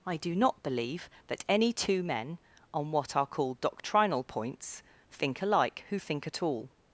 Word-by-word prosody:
I 180 -2 -2
do 170 +2 -3
not 255 +7 +3
believe 130 +4 -3 0.2
that - - -5
any 225 +4 +5
two 190 -4 +2
men, 160 0 -3 0.3
on 155 -1 -2
what 145 -8 0
are 140 0 +4
called 130 -2 -3
doctrinal 210 -12 +3
points, 125 +1 -7 0.3
think 135 +4 -2
alike 205 +1 +3
who 200 - -1
think 155 -6 -4
at 160 - -5
all. 135 -7 -1
155 Hz, 175 wpm, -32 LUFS, 130-190 Hz, 0.3 s, any